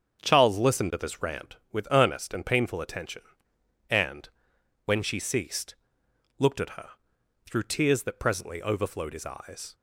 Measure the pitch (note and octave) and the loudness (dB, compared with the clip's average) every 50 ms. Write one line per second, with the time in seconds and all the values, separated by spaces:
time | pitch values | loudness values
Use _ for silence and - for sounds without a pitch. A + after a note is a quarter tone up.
0 | _ _ _ _ - - D#3 D3 B2+ A2+ G2 G2+ A2+ C3+ B2 - G#2+ F2+ D#2+ E2 | _ _ _ _ 2 6 8 8 8 8 6 4 2 2 4 2 -2 -2 -2 -4
1 | - D#2 - - - E2 D2+ C2 - - - _ _ _ - G#2+ G2+ - C3+ C#3 | -6 -8 -6 -6 -6 -6 -6 -8 -12 -16 -20 _ _ _ -6 -6 -2 4 6 6
2 | B2+ F#2+ C#2+ C2 - - - F#2 E2+ - B2+ B2 A#2+ - - E2+ D#2+ - - F#2+ | 6 6 2 -4 -8 -8 -8 -8 -2 0 0 0 0 0 -2 -6 -6 -6 -8 -10
3 | E2+ - - - _ _ _ _ _ _ _ _ _ _ _ _ _ _ A#2+ G#2 | -10 -10 -14 -14 _ _ _ _ _ _ _ _ _ _ _ _ _ _ 2 2
4 | F2 C2+ C#2 C#2+ - - _ _ _ _ _ _ _ _ _ _ _ - G#2 G#2+ | 2 2 -4 -14 -16 -20 _ _ _ _ _ _ _ _ _ _ _ 0 0 2
5 | G2+ - - F#2 - - - B2 E2 - - - - - - _ _ _ _ _ | 0 -4 -4 -4 -4 -2 -2 -2 -2 -4 -8 -8 -8 -8 -16 _ _ _ _ _
6 | _ _ _ _ _ _ _ _ C3 C#3 - - F2+ - - - - - - _ | _ _ _ _ _ _ _ _ 0 0 0 0 -6 -6 -8 -16 -16 -16 -20 _
7 | _ _ _ _ _ _ _ _ _ - - A#2 G#2 _ - - D#3 C#3+ C#3+ A#2+ | _ _ _ _ _ _ _ _ _ -4 -4 -4 -4 _ -2 0 4 2 2 2
8 | - A#2 - _ - A#2+ G2+ F2+ F2+ - E2+ E2+ - G#2+ G#2+ F#2+ G2+ - - - | 0 -6 -8 _ 0 0 0 0 -6 -10 -12 -6 -2 -2 0 0 -2 -4 -4 -6
9 | E2 D#2 D#2+ D#2+ - - - - - - F2 - - - - _ | -8 -6 -8 -10 -12 -12 -12 -12 -14 -16 -14 -14 -14 -16 -16 _